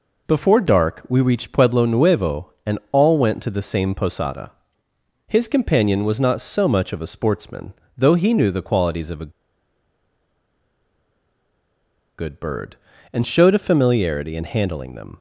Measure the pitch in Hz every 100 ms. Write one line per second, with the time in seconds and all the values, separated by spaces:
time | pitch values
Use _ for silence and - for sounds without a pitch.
0 | _ _ - 156 - 226 190 95 82 -
1 | - 127 127 120 - - 123 120 120 117
2 | 170 151 87 73 85 _ - 104 _ 139
3 | 151 160 113 107 113 98 - 104 95 95
4 | 92 - 73 62 52 _ _ _ _ _
5 | _ _ _ 220 233 269 - 139 104 98
6 | 104 110 131 120 - - 190 101 92 85
7 | 82 - 110 101 - 95 95 - _ -
8 | 135 175 196 226 107 90 - 101 87 82
9 | 80 78 78 _ _ _ _ _ _ _
10 | _ _ _ _ _ _ _ _ _ _
11 | _ _ _ _ _ _ _ _ _ _
12 | _ _ 80 69 80 62 50 - _ _
13 | _ 127 120 - 180 202 - 160 123 120
14 | 87 73 73 80 80 113 98 78 64 58
15 | 50 50